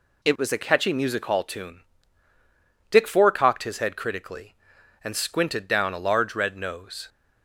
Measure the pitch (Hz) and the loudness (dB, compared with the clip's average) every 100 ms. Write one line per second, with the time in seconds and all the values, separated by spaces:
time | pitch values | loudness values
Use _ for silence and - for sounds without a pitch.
0 | _ _ 151 143 131 117 - 156 202 139 | _ _ 0 0 -2 -4 0 0 2 0
1 | 135 120 - 101 - 107 90 85 _ _ | -2 -4 0 0 0 -10 -12 -16 _ _
2 | _ _ _ _ _ _ _ _ _ 220 | _ _ _ _ _ _ _ _ _ 4
3 | 220 175 202 - 127 - 117 101 110 - | 4 6 6 6 2 2 -8 -4 -6 -4
4 | 120 95 - 90 104 _ _ _ _ _ | -8 -8 -10 -16 -16 _ _ _ _ _
5 | 110 110 - - 165 117 95 107 95 90 | -8 -6 -4 -2 -2 -4 0 0 0 -2
6 | 95 107 113 110 101 95 95 85 98 - | 2 2 2 -2 -2 -2 -8 -8 -14 -16
7 | - _ _ _ | -16 _ _ _